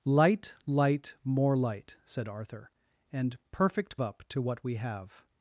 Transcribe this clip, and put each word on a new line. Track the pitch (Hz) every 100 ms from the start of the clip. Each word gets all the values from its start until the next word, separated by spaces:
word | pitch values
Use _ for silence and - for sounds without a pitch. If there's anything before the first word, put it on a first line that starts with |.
"Light, | 139 143 165 214 - -
light, | - 143 143 143 - -
more | 127 135 139
light!" | 135 127 104 - -
said | - - 110
Arthur. | 104 110 107 117 _ _ _ _
"And | 135 127 127 _
perfect | - 190 214 196 -
up | 113 - -
to | 139
what | 123 120
we | 127
have | 113 117 101 95 - _ _